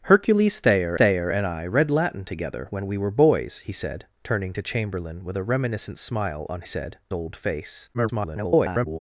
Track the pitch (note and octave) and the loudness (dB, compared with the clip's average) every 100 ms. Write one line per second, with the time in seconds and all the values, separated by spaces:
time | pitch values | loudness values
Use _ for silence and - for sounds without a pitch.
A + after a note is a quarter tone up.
0 | - G3 - G#3 G#3 - - G2 F2 F2 | 6 6 6 4 4 4 4 4 2 4
1 | G#2+ F#2 F2 G2+ G2 D#2+ F2 A#2 D3+ D3 | 4 4 0 0 0 -4 0 0 2 2
2 | E3+ - F#2 E2 D#2+ A#1+ - G2 G2 G2+ | 0 -4 -8 -6 -4 -6 -6 -6 -4 -2
3 | G2+ A2 D#3 F#2+ A1+ - - - D#2+ E2 | -2 6 6 6 -2 -10 -6 -4 -4 -6
4 | - _ - A2 F#2 F#2 - A#2 G#2+ F#2+ | -14 _ -4 -2 -2 -6 -4 -4 -4 -4
5 | E2 E2+ F2+ F#2+ F#2+ C3 B2+ G#2+ - - | -8 -10 -6 -4 0 0 0 -2 -6 -8
6 | - A2+ G2 D2+ - F2 - F2+ C2+ - | -4 -2 -2 -4 -6 -6 -4 -4 -6 -12
7 | _ F2+ E2 - G2+ D2+ - - - A#2+ | _ -6 -6 -6 -4 -4 -8 -16 -8 -2
8 | A2+ A2+ E2+ D#2 G#2 D#3+ F#2 F2+ B2 D#2+ | -2 -2 -4 -4 2 4 4 0 -2 -6
9 | _ | _